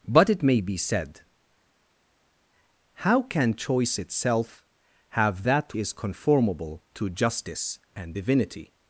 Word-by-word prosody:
But - - +7
it 205 -7 +1
may 130 -4 +5
be 95 0 -5
said, 85 - -3 1.7
how 240 +8 +3
can 145 - 0
choice 125 -2 0
itself 115 -2 -2 0.5
have 105 -4 +1
that 145 0 +1
is 110 -2 -3
conformable 95 - 0
to 105 -3 -4
justice 115 +5 -2 0.2
and 85 -1 -11
divinity 115 +5 -1
115 Hz, 115 wpm, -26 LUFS, 100-135 Hz, 1.7 s, But